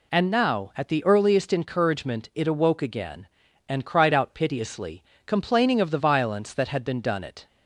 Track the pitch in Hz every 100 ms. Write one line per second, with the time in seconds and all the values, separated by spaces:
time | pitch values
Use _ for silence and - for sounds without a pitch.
0 | _ 175 180 226 202 110 98 - - 156
1 | 175 202 202 196 - 180 160 180 170 151
2 | 135 113 - - 156 151 165 160 135 113
3 | 87 73 98 _ _ _ - 135 - 175
4 | 156 147 123 - 160 135 110 - 90 82
5 | _ _ - 208 - 240 254 240 175 151
6 | 151 139 120 104 107 - 131 139 123 127
7 | 117 98 82 - - _